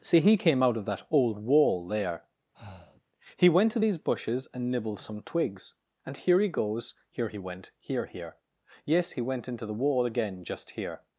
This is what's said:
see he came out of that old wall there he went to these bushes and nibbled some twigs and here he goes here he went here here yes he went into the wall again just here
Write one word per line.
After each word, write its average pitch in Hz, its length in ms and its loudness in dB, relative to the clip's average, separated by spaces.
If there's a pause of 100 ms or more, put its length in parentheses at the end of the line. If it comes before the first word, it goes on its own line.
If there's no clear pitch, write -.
see - 160 4
he 196 160 8
came 143 280 2
out 123 140 4
of 101 80 -4
that 101 260 -4
old 120 320 2
wall 113 440 2
there 95 380 -2 (1120)
he 180 120 6
went 196 240 4
to 226 80 -2
these 208 200 2
bushes 123 540 -2
and 123 180 -4
nibbled 113 300 -4
some 104 220 -8
twigs - 540 -4 (300)
and 135 120 -10
here 180 220 2
he 208 80 2
goes 117 480 -4 (140)
here 117 200 -4
he 104 80 -8
went 92 400 -10
here 127 280 -4
here 85 320 -10 (460)
yes 170 280 0
he 131 100 -4
went 127 260 -4
into 120 180 -6
the 107 140 -4
wall 131 240 0
again 107 400 -2
just - 280 -8
here 90 300 -8 (160)